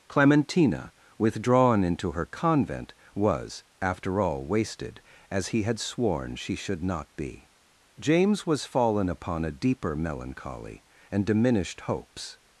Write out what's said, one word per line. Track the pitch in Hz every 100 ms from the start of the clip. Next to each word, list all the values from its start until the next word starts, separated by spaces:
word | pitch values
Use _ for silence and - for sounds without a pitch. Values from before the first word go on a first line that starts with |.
| _
Clementina, | 147 143 147 143 185 139 67 60 _ _ -
withdrawn | 110 107 107 127 127 107
into | 90 85 92
her | 80
convent, | 80 - 170 156 87 64 62 - -
was, | 101 104 71 57 - _ _
after | 95 90 95 92
all, | 92 69
"wasted," | 69 107 104 - - - _ - _
as | 98 -
he | 113
had | 104 113
sworn | - - 117 78 64
she | 64 -
should | 92 - 92
not | 92 85 71
be. | - 69 55 _ _ _ _ _ -
James | 107 165 196 202
was | - 147
fallen | - 135 117 104 92
upon | 78 - 82
a | 80
deeper | 73 127 127 92
melancholy, | 76 82 67 65 65 69 62 55 53 _ _ _
and | 101
diminished | 98 107 123 110 85 -
hopes | - 87 - - - - _ _